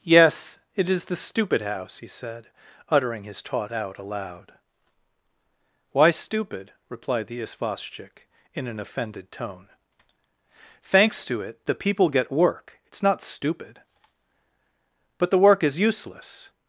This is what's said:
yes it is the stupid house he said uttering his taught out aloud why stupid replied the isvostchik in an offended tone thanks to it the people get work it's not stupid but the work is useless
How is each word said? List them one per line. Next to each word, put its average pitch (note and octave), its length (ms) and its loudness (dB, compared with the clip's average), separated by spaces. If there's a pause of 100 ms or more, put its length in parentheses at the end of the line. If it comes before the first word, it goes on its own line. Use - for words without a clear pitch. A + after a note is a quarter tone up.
yes E3 540 6 (180)
it F3+ 140 -2
is F#3 160 -2
the F3+ 100 -6
stupid E3+ 460 -2
house G2+ 380 -8
he A#2 80 -16
said A2+ 420 -12 (400)
uttering A#2+ 340 0
his G2+ 180 -8
taught A2 300 -6
out G#2+ 280 -8
aloud G2 540 -10 (1400)
why D3 180 6
stupid B2+ 640 -4 (160)
replied A#2 380 -4
the A#2+ 140 -10
isvostchik - 840 -8 (260)
in C3 140 -6
an A2 120 -8
offended G#2+ 520 -8
tone F#2+ 400 -12 (1120)
thanks - 440 2
to A2+ 160 -4
it G#2 240 -12
the C#3 100 0
people G3 320 2
get B2+ 240 0
work D3 540 0
it's - 160 -8
not G3 200 0
stupid - 600 -8 (1400)
but F3+ 120 0
the F#3 80 4
work G3 260 6
is C#3+ 160 0
useless - 680 -4 (200)